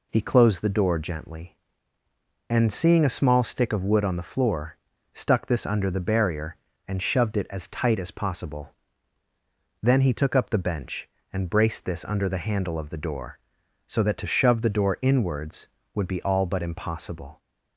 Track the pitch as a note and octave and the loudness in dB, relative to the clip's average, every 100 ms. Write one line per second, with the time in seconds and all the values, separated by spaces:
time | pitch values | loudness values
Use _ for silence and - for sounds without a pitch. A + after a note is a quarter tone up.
0 | _ A2+ - B2+ A#2+ F#2+ G#2 G2+ F#2+ E2+ | _ -2 4 6 6 4 0 2 2 0
1 | D#2 D#2+ - D#2+ E2+ _ _ _ _ _ | -2 -8 -8 -14 -14 _ _ _ _ _
2 | _ _ _ _ _ A#2 A2+ - E3 E3+ | _ _ _ _ _ 2 2 4 4 4
3 | C#3+ - C3+ B2 A#2 - A#2+ G2+ F#2+ G#2+ | 4 2 4 4 2 -2 0 0 2 2
4 | G2 F2 E2+ C3+ B2 D#2+ D2+ - _ _ | 2 -2 -4 -2 0 0 -6 -14 _ _
5 | _ - - B2+ - A#2+ - G#2 F#2+ F#2 | _ -8 0 0 2 -2 0 0 0 -2
6 | F2+ A2 G2+ D2+ D#2 - _ _ - F#2+ | 0 0 0 -2 -8 -10 _ _ -8 -6
7 | - C3 A2+ G#2+ F#2 F#2+ - - B2 G#2+ | -2 0 2 0 -4 -8 -8 -2 0 0
8 | F2 - G2+ F2+ E2 D2 D2+ _ _ _ | -2 -4 -4 -4 -8 -10 -12 _ _ _
9 | _ _ _ _ _ _ _ _ A2+ C3+ | _ _ _ _ _ _ _ _ 2 4
10 | C3+ - C#3 C3+ - G2+ F2 D#2+ C2 - | 4 2 2 2 2 -2 0 -4 -8 -12
11 | - _ _ F#2+ F2+ G#2 A2 - - E2+ | -14 _ _ -4 0 2 2 0 -4 -4
12 | - G#2 F#2+ F2 F#2 G2+ F2 E2 D2+ D#2+ | -2 -2 0 -2 -2 -2 -2 -4 -4 -6
13 | D#2+ C#2 A#1+ - _ _ _ _ _ - | -4 -6 -8 -14 _ _ _ _ _ -2
14 | G#2 G2 - - B2+ A#2 A2+ G#2 G2 - | 0 -2 -4 2 2 2 0 0 0 0
15 | C3 C3+ F#2 D2 D#2 - - _ _ G#2+ | 0 2 0 -4 -6 -12 -18 _ _ -6
16 | F#2+ F2+ G2 F#2+ F#2 F2+ E2+ E2 - E2 | -2 -2 0 0 0 -2 -4 -6 -6 -6
17 | - E2 C#2+ - _ _ _ | -8 -8 -12 -16 _ _ _